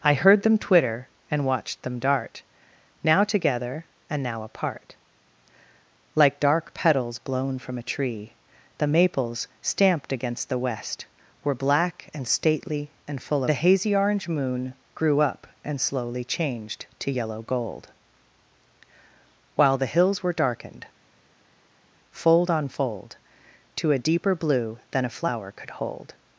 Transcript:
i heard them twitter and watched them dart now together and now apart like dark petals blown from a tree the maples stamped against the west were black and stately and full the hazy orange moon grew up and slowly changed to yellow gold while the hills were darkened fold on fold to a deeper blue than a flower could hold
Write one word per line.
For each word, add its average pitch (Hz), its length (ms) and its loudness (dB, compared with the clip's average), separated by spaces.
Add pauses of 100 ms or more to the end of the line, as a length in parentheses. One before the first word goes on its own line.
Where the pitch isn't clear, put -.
i 147 120 4
heard 196 260 6
them 220 160 4
twitter 123 520 2 (200)
and 147 160 0
watched - 380 -2
them 123 160 -4
dart 131 440 -2 (600)
now 160 200 4
together 143 640 -2 (240)
and 147 140 -4
now 117 180 -4
apart - 540 -8 (1200)
like 147 240 2
dark 151 340 0
petals 123 460 0
blown 131 400 -4
from 127 180 -8
a 120 60 -8
tree 113 520 -6 (440)
the 147 80 2
maples 147 600 2 (140)
stamped 185 500 0
against 120 380 -4
the 135 80 -2
west 123 480 -6 (380)
were 143 100 0
black 143 640 0
and 135 120 -6
stately 151 680 0 (140)
and 139 140 -6
full 139 240 0
the 135 140 0
hazy 190 340 4
orange 196 360 0
moon 127 420 -2 (220)
grew 147 260 2
up 135 260 0 (160)
and 143 160 -4
slowly 123 460 -4
changed 120 640 -4 (140)
to 143 120 -2
yellow 113 320 -4
gold 113 460 -4 (1700)
while 135 200 4
the 131 100 0
hills 180 360 2
were 175 120 -2
darkened 123 520 -4 (1200)
fold 170 400 4
on 151 200 0
fold 113 480 -6 (580)
to 151 160 0
a 135 80 4
deeper 170 340 0
blue 127 460 0 (100)
than 127 160 0
a 117 40 -4
flower 113 420 -4
could - 180 -16
hold - 460 -8 (220)